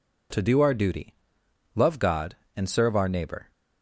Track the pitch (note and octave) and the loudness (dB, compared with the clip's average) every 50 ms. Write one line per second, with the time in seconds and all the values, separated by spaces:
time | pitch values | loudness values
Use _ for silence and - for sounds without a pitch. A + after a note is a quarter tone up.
0 | _ _ _ _ _ _ - A2 F#2+ G#2+ B2 C#3 D3 C#3+ C3 G#2+ G#2 F#2+ E2 - | _ _ _ _ _ _ -4 -2 0 2 2 4 4 2 2 0 0 -2 -2 -4
1 | - - _ _ _ _ _ _ _ _ _ _ _ _ _ G#2+ B2 E3 D#3+ B2 | -10 -12 _ _ _ _ _ _ _ _ _ _ _ _ _ 2 2 2 2 0
2 | - F2+ E2 D#2 D#2 E2+ - _ _ _ _ G#2 F#2+ F#2 - - A#2 A#2 G#2 G#2 | 0 0 0 0 -4 -8 -10 _ _ _ _ -6 -6 -2 0 0 0 2 2 0
3 | F#2+ F#2 F#2 F2+ D#2+ - - - - _ _ _ _ _ _ _ | 0 0 -2 -4 -4 -6 -8 -14 -14 _ _ _ _ _ _ _